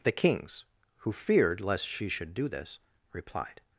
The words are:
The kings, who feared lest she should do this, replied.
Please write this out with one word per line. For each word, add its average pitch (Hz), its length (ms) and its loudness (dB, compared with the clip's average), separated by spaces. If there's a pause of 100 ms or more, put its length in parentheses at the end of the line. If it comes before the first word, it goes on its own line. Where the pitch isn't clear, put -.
The 117 80 4
kings, - 540 0 (320)
who - 140 -4
feared 104 500 4
lest 95 260 -2
she - 220 -6
should 85 240 -6
do 135 140 -4
this, - 320 -8 (320)
replied. - 500 -8 (160)